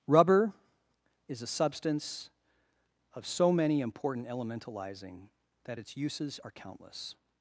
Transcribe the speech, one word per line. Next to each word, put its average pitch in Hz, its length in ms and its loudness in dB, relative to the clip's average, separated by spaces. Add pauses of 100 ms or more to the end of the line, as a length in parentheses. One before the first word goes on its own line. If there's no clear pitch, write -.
Rubber 185 460 8 (720)
is 120 140 -8
a 120 60 -8
substance - 840 -2 (800)
of 120 120 -14
so 180 260 4
many 151 300 4
important 123 460 -4
elementalizing 101 1000 -8 (360)
that 120 140 -8
its 113 200 -14
uses 143 460 -6
are 107 80 -12
countless. - 640 -16 (260)